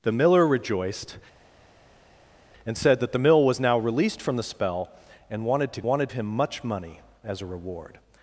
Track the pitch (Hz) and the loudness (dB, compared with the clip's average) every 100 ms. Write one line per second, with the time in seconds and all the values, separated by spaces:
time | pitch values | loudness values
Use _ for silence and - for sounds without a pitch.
0 | 117 117 160 180 165 131 - 98 92 - | 0 2 4 6 4 2 0 -4 -2 -6
1 | - - - _ _ _ _ _ _ _ | -12 -18 -20 _ _ _ _ _ _ _
2 | _ _ _ _ _ - 113 113 147 127 | _ _ _ _ _ -12 -10 2 4 4
3 | 120 123 139 160 135 123 127 120 113 117 | 2 2 4 6 4 2 2 2 0 0
4 | 208 - - 123 - - 98 87 92 - | -2 -2 -4 -4 -6 -4 -2 -2 -8 -12
5 | - - _ 107 113 139 143 - 117 139 | -20 -20 _ -6 -2 -2 -2 -4 -2 -2
6 | 139 131 104 110 147 - 123 101 82 80 | -2 -4 -4 -2 -4 -4 -6 -6 -8 -18
7 | - _ 110 98 95 90 90 87 78 - | -20 _ -10 -8 -8 -10 -10 -12 -14 -20
8 | _ _ | _ _